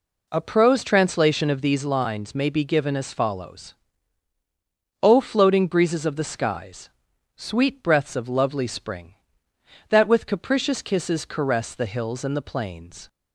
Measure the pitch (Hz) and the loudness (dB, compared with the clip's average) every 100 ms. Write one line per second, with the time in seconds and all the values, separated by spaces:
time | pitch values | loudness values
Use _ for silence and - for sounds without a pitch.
0 | _ _ _ 160 - 220 233 262 - 202 | _ _ _ -8 0 4 4 4 2 2
1 | 185 - 156 147 151 135 143 139 143 135 | 4 4 2 4 -2 0 0 0 0 -2
2 | 120 107 104 139 143 151 143 156 143 139 | -2 -4 -8 -4 -2 -2 0 0 0 -4
3 | 135 - 113 95 90 87 - _ _ _ | -6 -2 -2 -2 -12 -16 -20 _ _ _
4 | _ _ _ _ _ _ _ _ _ _ | _ _ _ _ _ _ _ _ _ _
5 | 202 247 - 220 190 190 180 175 175 160 | 6 6 4 4 4 4 2 2 0 0
6 | 151 143 156 - 120 87 95 - - _ | -4 -4 -8 -4 -4 -4 -12 -20 -20 _
7 | _ _ _ _ - 220 269 269 175 151 | _ _ _ _ -4 0 0 -2 2 2
8 | - 131 120 127 135 143 123 - - 90 | 2 -8 -4 0 0 -2 -6 -6 -10 -10
9 | 87 _ _ _ _ _ _ - _ 214 | -12 _ _ _ _ _ _ -20 _ 4
10 | 208 226 - 190 - 262 - 269 - 190 | 4 2 0 -8 -2 -2 0 -4 -2 -4
11 | - 165 - - 139 117 113 - 110 117 | -2 -4 -4 -4 0 0 -2 -6 -6 -4
12 | 113 123 135 143 - 139 104 85 85 - | -6 -6 -4 -6 -6 -6 -6 -10 -16 -18
13 | - _ _ | -20 _ _